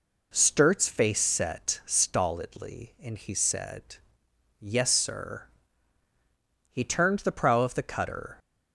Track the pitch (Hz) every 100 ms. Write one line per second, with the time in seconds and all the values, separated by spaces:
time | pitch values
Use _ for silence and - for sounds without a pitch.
0 | _ _ _ - - - 147 196 - -
1 | 110 - - - 85 - - - - -
2 | - - 90 85 - - 98 101 110 _
3 | 135 110 - 98 - 92 - 98 - -
4 | _ _ _ _ _ _ 104 117 127 -
5 | - 104 - 107 - _ _ _ _ _
6 | _ _ _ _ _ _ _ - 120 -
7 | 180 202 190 - 139 120 127 - - -
8 | 87 - - - _ _ _